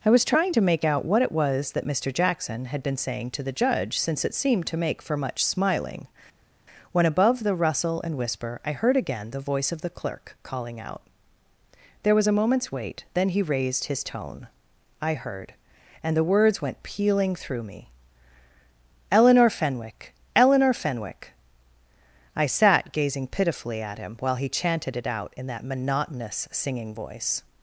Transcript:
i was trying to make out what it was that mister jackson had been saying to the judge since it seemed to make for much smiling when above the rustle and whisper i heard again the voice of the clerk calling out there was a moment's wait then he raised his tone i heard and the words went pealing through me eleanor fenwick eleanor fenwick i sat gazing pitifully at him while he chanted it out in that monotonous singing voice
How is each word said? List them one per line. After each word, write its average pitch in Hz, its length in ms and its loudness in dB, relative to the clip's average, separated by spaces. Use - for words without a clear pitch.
i 214 60 4
was 233 160 6
trying 339 280 0
to 233 100 4
make 170 240 2
out 147 200 2
what 208 180 2
it - 100 -2
was 143 400 0
that - 140 -4
mister 139 260 -4
jackson 131 540 -2
had 131 160 -6
been 139 140 -2
saying 120 340 -6
to - 120 -8
the 131 80 -4
judge 117 480 0
since - 260 -2
it - 100 -2
seemed 220 320 0
to 165 100 -4
make 165 260 -2
for 151 140 -2
much 143 280 -4
smiling 170 640 -2
when 175 140 4
above 214 400 4
the 196 100 2
rustle 165 480 0
and 156 140 -4
whisper 120 480 -4
i 151 80 -2
heard 254 240 2
again 117 320 -2
the 135 100 -6
voice 139 320 -2
of 160 100 -6
the 175 80 -4
clerk - 540 -8
calling 120 340 -6
out - 240 -10
there 214 120 4
was 208 120 4
a 208 60 4
moment's 226 360 0
wait 117 440 -8
then 190 160 2
he 190 120 2
raised 131 440 0
his - 180 -4
tone 113 460 -10
i 156 120 -2
heard 110 400 -8
and 160 140 0
the 160 120 2
words 214 320 4
went - 220 -6
pealing 196 520 0
through 120 280 -6
me 101 240 -12
eleanor 240 400 8
fenwick 123 680 -4
eleanor 269 380 6
fenwick 120 600 -4
i 151 120 0
sat 190 440 4
gazing 139 360 -2
pitifully 120 560 -2
at 107 160 -8
him 104 180 -8
while 131 180 0
he 131 140 -2
chanted 160 460 -2
it 120 100 -4
out 110 320 -4
in 131 80 -8
that 120 180 -8
monotonous 131 880 -4
singing 120 400 -6
voice 107 520 -8